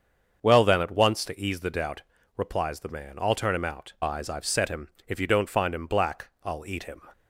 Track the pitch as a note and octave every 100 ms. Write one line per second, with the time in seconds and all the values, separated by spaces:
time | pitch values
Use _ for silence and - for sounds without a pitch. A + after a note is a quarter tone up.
0 | _ _ _ _ G#2+ A#2+ G2+ F#2 E2+ F#2+
1 | G#2+ A2 - F#2+ G2+ F#2 F2 E2+ D#2 -
2 | _ _ _ - G2 F#2+ D#2+ D2+ - D#2
3 | C#2 C#2 G2+ A2 A2 F2+ E2+ C#2+ - _
4 | D#2 D2+ D2 D2+ - - F#2+ E2 D2 _
5 | _ F#2+ F#2 G#2 G2 G#2+ F2+ E2 E2 G2+
6 | E2 - - _ G2 D#2 G2 F#2 - D#2
7 | - _